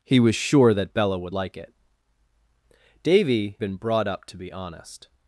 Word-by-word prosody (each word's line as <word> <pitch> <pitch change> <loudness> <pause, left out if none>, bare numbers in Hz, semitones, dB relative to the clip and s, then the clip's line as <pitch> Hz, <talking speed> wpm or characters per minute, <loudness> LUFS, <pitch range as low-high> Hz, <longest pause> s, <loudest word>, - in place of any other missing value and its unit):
He 130 - +3
was 115 -3 +4
sure 130 -7 +4
that 100 -4 -5
Bella 100 -4 -1
would 90 +1 -10
like 95 -2 -7
it. - - -17 1.3
Davy 120 - +1
been 95 -3 -6
brought 110 +1 -2
up 95 - -7
to - - -17
be 90 0 -15
honest. 90 -3 -15
100 Hz, 170 wpm, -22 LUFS, 95-115 Hz, 1.3 s, was